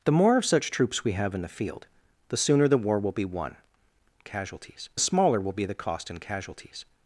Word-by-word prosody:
The 150 - +3
more 195 +10 +7
of 255 -4 +3
such 160 -4 +3
troops 125 - 0
we 115 - 0
have 100 0 -3
in 90 - -5
the - - -8
field, - - -8 0.4
the - - -4
sooner 145 -1 +5
the 140 0 +5
war 105 -3 0
will 100 -1 -2
be 105 0 -3
won, 90 -3 -7 0.7
casualties - - -10
the - - -11
smaller 185 - +4
will 95 0 -4
be 100 0 -4
the 100 - -7
cost 85 - -6
in 85 - -12
casualties. 95 -2 -10
105 Hz, 220 wpm, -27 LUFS, 95-145 Hz, 0.7 s, more